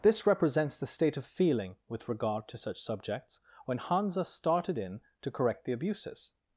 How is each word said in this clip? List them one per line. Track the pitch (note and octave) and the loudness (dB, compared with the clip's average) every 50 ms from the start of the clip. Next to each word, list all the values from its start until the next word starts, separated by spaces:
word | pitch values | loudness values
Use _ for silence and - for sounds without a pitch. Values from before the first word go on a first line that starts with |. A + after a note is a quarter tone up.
This | - G#3 A3 - - | 6 6 4 6 4
represents | G#3 G3 - F3 D3+ B2 D3+ D#3 C#3 - | 4 4 6 4 4 4 2 0 0 -2
the | - C#3+ | -6 -6
state | - - - E3 D3+ D3 | -6 0 2 2 2 2
of | C#3+ C3 | 0 -10
feeling | - _ - F#3 E3+ C#3 A2+ G2 F#2 F#2 _ _ | -10 _ 2 4 4 4 2 0 -4 -10 _ _
with | _ A#2 A2 - - | _ -8 -8 -4 -6
regard | A#2 G#2+ A#2+ A2 G#2+ A2 G#2+ | -4 -2 0 -2 -2 -2 -6
to | - - | -8 -12
such | A#2 - A2 - - | -8 -6 -6 -6 -6
subjects | - - E3 D3 - - G#2 C3 _ _ - - _ _ - - - | -4 -6 -6 -4 -4 -6 -6 -6 _ _ -20 -20 _ _ -20 -14 -6
when | - B2+ | -6 -6
Hansa | A#2+ - - F3 F#3 G#3 G3+ F3 F#3+ E3+ | -4 0 0 0 2 2 0 0 -2 -2
started | - - - - E3 E3 F3 E3+ - E3+ A#2+ | -2 -4 0 2 2 2 2 0 -2 -2 -2
in | G2 F2+ F#2 A#2 _ _ _ _ | -4 -6 -8 -12 _ _ _ _
to | - C#3 | -8 -6
correct | - - B2+ A#2 G#2 - _ | -2 2 2 2 2 0 _
the | - | -4
abuses. | B2 A#2+ D3 G3+ G#3 - - - - - - - _ _ _ _ _ | -4 -2 -2 -4 -4 -4 -6 -8 -8 -10 -12 -12 _ _ _ _ _